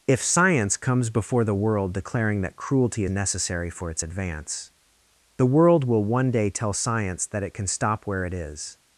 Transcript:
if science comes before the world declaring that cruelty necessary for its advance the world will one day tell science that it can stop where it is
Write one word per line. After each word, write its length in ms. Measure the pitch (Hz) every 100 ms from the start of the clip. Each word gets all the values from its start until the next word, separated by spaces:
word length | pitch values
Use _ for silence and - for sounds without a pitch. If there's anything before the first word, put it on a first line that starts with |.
| -
if 160 | 131
science 540 | - 170 185 151 101 -
comes 340 | - 127 117
before 320 | 110 - 123
the 100 | 107
world 400 | 98 110 104 98
declaring 480 | 95 - 123 107 104
that 140 | 92
cruelty 500 | - - 135 123 113 98
necessary 600 | 98 98 90 - 87 87
for 220 | - 87
its 140 | 80
advance 680 | 82 90 92 78 - - - _ _ _ _ _ _ -
the 80 | 127
world 360 | 143 170 170
will 220 | 127 113
one 260 | 104 123 131
day 200 | 117 104
tell 240 | - 107
science 500 | 95 127 113 98 87
that 180 | - 107
it 120 | 95
can 120 | - 98
stop 400 | - 113 107 -
where 200 | 95 90
it 80 |
is 440 | 90 76 78 - - _